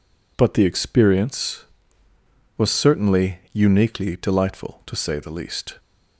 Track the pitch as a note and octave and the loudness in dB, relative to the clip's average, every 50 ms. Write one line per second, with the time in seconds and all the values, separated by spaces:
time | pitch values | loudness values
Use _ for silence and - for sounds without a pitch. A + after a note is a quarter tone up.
0 | _ _ _ _ _ _ _ - B2 A2 - A2 G2+ F2+ E2+ - - - - B2+ | _ _ _ _ _ _ _ 0 0 2 4 2 2 2 0 -4 -10 0 2 4
1 | A2 G2+ F#2+ F#2+ G#2 C3+ - - - - - - - _ _ _ _ _ _ _ | 4 4 4 2 0 -2 -6 -10 -10 -10 -12 -14 -20 _ _ _ _ _ _ _
2 | _ _ _ _ _ _ _ _ _ _ _ - A2+ G#2 - - - C#3+ D3+ - | _ _ _ _ _ _ _ _ _ _ _ -2 -2 -2 -2 2 2 2 2 4
3 | G#2 G2+ F#2+ F#2 F#2 F#2+ F#2 - _ _ _ G#2+ G#2 G2+ G2 G2 A2+ A2 _ - | 0 0 2 2 0 -2 -4 -10 _ _ _ 2 4 4 4 4 2 0 _ -6
4 | F#2+ G2 F2 - - G2+ F#2+ F#2+ F#2+ F#2+ - - - - - _ _ - - - | -6 -6 -6 -6 -4 -2 0 0 0 -2 -6 -10 -14 -14 -14 _ _ -12 -10 -8
5 | - - D#2 D2+ C#2+ D#2 D#2 F2 - - - - - - - - _ _ _ _ | -6 -6 -6 -6 -6 -10 -10 -10 -10 -10 -12 -12 -12 -14 -18 -20 _ _ _ _
6 | _ _ _ | _ _ _